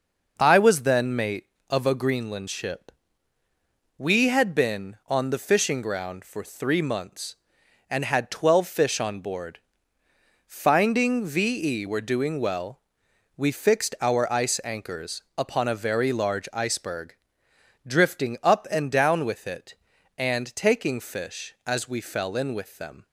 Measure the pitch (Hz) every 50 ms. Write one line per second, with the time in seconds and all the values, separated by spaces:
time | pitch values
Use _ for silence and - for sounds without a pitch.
0 | _ _ _ _ _ _ _ - 139 147 170 196 208 226 196 143 120 135 127 123
1 | 120 127 123 123 110 104 104 - _ _ _ _ _ _ 135 135 120 135 135 123
2 | 120 135 131 123 117 110 104 101 98 95 - - - 98 87 - _ - _ _
3 | _ _ _ _ _ _ _ _ _ _ _ _ _ _ _ _ _ _ _ -
4 | 131 156 196 226 254 254 247 269 254 196 151 151 131 113 107 101 98 95 104 _
5 | _ - 135 135 131 135 139 131 - - 196 202 - - 147 127 110 110 98 92
6 | 92 92 92 95 92 - - 107 98 - - - 123 127 156 180 160 135 117 101
7 | 90 98 _ - - - - _ _ _ _ _ _ _ _ _ _ _ 127 135
8 | 139 - 139 127 120 _ - - - 160 165 185 180 - - - 151 131 - -
9 | 120 107 104 98 90 101 92 90 87 85 82 - _ _ _ _ _ _ _ _
10 | _ _ _ _ _ _ _ _ _ _ - - - - 147 170 202 226 233 247
11 | 247 247 247 247 220 160 139 170 202 226 247 214 - 147 123 107 101 98 107 107
12 | 107 107 127 123 135 151 160 143 120 101 92 87 87 101 127 _ _ _ _ _
13 | _ _ _ _ _ _ _ - 139 143 139 - - 208 220 214 - - - -
14 | 127 123 123 120 120 - 120 123 123 123 - - - 117 113 107 - - 90 80
15 | 80 78 - - _ _ _ - 139 - - 139 120 120 117 104 104 110 110 113
16 | 127 131 127 113 104 101 101 101 - - - 113 117 117 - - - 95 87 85
17 | 82 82 _ _ _ _ _ _ _ _ _ _ _ _ _ _ _ 123 123 160
18 | 180 175 - - 139 117 117 - - 170 214 214 - - 156 156 147 135 127 135
19 | 139 151 170 165 147 113 98 - - 95 90 - _ - - _ _ _ _ _
20 | _ _ _ - 131 127 123 120 123 120 - - - 214 247 240 - 151 127 117
21 | - - - 101 87 82 - - - - _ _ _ 123 123 131 - - 123 117
22 | - - - 110 95 95 98 120 139 139 117 104 95 - - - 87 78 65 67
23 | _ _